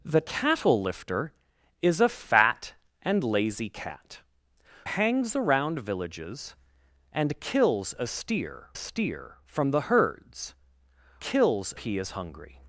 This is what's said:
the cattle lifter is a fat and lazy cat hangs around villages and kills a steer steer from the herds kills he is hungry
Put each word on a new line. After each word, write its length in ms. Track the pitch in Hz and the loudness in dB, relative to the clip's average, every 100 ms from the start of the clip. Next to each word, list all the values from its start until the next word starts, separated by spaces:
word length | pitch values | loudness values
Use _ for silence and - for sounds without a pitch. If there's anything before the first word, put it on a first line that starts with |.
the 180 | - 156 | 2 0
cattle 600 | - - 285 320 - 113 | 0 -2 0 2 4 4
lifter 520 | 95 - - 92 156 _ _ _ _ _ | 2 -4 -4 -4 -4 _ _ _ _ _
is 200 | 175 165 | 0 4
a 80 | 233 | 2
fat 640 | - - 113 110 - - - _ _ | 0 4 6 6 2 -12 -20 _ _
and 200 | 180 202 | -2 0
lazy 460 | 123 107 107 104 110 | 2 2 0 -4 -8
cat 520 | - - 76 _ - _ _ _ _ _ - | -8 -10 -12 _ -20 _ _ _ _ _ -16
hangs 500 | - - 220 254 233 | -8 0 2 2 0
around 460 | - 180 135 147 160 | -2 2 2 2 -4
villages 760 | 104 92 87 82 80 110 - - _ _ _ _ _ | -4 -4 -4 -8 -10 -10 -14 -18 _ _ _ _ _
and 280 | - 147 143 | -4 -2 -4
kills 540 | - 269 214 104 95 - | -2 2 2 2 -4 -8
a 80 | 120 | -8
steer 640 | - - 220 82 64 - | -8 -4 -4 -4 -12 -18
steer 640 | - - - 175 76 62 - _ | -16 -10 -4 -4 -4 -12 -20 _
from 260 | - 139 | -2 2
the 100 | 147 | 0
herds 760 | - 240 107 - - - - _ _ _ _ _ _ _ | 4 4 4 -2 -20 -16 -16 _ _ _ _ _ _ _
kills 540 | - 277 214 104 95 | -2 4 4 2 -4
he 240 | - 117 98 | -8 -4 -4
is 120 | 95 | -4
hungry 500 | 98 85 78 82 - | -8 -10 -12 -18 -20